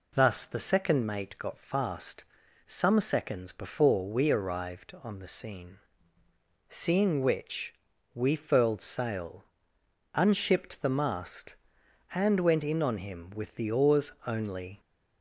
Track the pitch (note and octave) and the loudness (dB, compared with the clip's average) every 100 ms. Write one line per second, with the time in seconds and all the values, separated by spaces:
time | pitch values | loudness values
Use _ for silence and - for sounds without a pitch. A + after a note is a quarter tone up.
0 | _ - C3 - - A2+ - F#3+ F#3+ D3 | _ 4 4 4 -6 -4 0 0 2 0
1 | G#2+ G#2 G2 - G2+ - - C#3 A#2 E2 | 0 -4 -6 -8 -8 -8 -4 -2 -2 -4
2 | - - - _ _ _ - - F#3 G#3+ | -8 -10 -16 _ _ _ -10 0 2 4
3 | - B2+ - F#2 F#2 - G2+ - D3 G#2 | 2 0 -2 -10 -10 -12 -14 4 4 4
4 | F#2+ A2+ D3+ A#2+ F#2 F2+ F2+ F2+ - F3+ | 0 0 2 2 0 -4 -4 -10 -16 -12
5 | A#2 G2 F#2 - A2 F#2+ F2 G2 _ _ | -10 -10 -8 -8 -8 -10 -14 -20 _ _
6 | _ _ _ _ _ _ _ - - F3 | _ _ _ _ _ _ _ -6 0 2
7 | G3+ D3 C3 F#2+ - - - _ _ _ | 2 2 2 0 -4 -10 -10 _ _ _
8 | _ B2 C3 D#3 - C3+ A#2 G#2+ - - | _ -2 0 0 2 4 4 0 -4 -4
9 | A#2+ G2 E2+ - _ _ _ _ _ _ | -4 -4 -8 -14 _ _ _ _ _ _
10 | _ - F#3+ G3+ - F3+ - - C3+ C3+ | _ 2 4 2 2 0 0 -4 -2 0
11 | D3 F#2 F2 - - - _ _ _ _ | 0 -2 -6 -12 -14 -20 _ _ _ _
12 | _ F3+ G#3 G3+ F3 D#3+ D3 D#3+ C#3+ G#2+ | _ -2 2 4 4 2 0 0 0 -2
13 | G2 F2 F2 G#2 G#2 - G#2+ A#2 C#3+ D3 | -6 -10 -10 -10 -8 -4 -2 4 4 4
14 | - - - A2 G#2+ F#2 F#2 G2+ _ _ | 2 -8 -4 -2 -2 -6 -10 -14 _ _
15 | _ _ | _ _